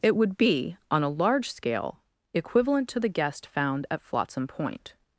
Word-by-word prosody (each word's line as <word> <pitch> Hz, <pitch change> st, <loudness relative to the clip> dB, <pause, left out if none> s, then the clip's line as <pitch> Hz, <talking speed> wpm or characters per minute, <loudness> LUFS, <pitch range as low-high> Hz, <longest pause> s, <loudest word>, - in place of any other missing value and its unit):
It 220 Hz, -3 st, +5 dB
would 215 Hz, -3 st, +3 dB
be, 175 Hz, -, +3 dB
on 155 Hz, -1 st, +3 dB
a 145 Hz, -, +1 dB
large 235 Hz, -, +2 dB
scale, -, -, -4 dB, 0.3 s
equivalent 260 Hz, +2 st, +2 dB
to 245 Hz, -, -2 dB
the 230 Hz, -1 st, +1 dB
guest 150 Hz, -6 st, -2 dB
found 140 Hz, -1 st, -1 dB
at 160 Hz, -, -2 dB
Flotsam 130 Hz, -1 st, -3 dB
Point. -, -, -7 dB
190 Hz, 175 wpm, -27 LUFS, 145-240 Hz, 0.3 s, It